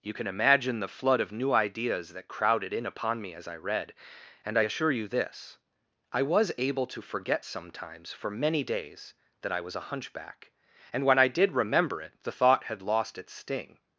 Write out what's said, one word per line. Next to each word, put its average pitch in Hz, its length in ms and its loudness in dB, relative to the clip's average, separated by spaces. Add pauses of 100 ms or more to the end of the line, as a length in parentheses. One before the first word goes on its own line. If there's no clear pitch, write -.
You 107 120 -8
can 110 160 -6
imagine 120 520 2
the 98 80 -2
flood 131 320 2
of 95 120 -2
new 127 200 -2
ideas 107 640 0
that 92 140 -12
crowded 107 440 0
in 117 140 -4
upon 113 360 -4
me 92 120 -8
as 85 140 -12
I 85 80 -8
read, 90 380 -4 (520)
and 107 120 0
I 110 60 6
assure 151 300 2
you 113 160 -2
this - 500 -4 (560)
I 123 100 2
was 175 340 2
able 131 300 0
to 120 140 -10
forget 110 440 -2
sometimes 85 680 -12
for - 160 -6
many 143 340 0
days 90 520 -6 (260)
that 95 120 -4
I 90 80 -2
was 87 140 -8
a 95 60 -4 (100)
hunchback, - 600 -10 (420)
and 139 120 -2
when 135 140 8
I 131 80 8
did 170 260 4
remember 120 480 2
it, 80 120 -12 (100)
the 117 80 -4
thought 127 340 4
had 98 180 -6
lost 107 340 0
its - 160 -12
sting. - 460 -8 (200)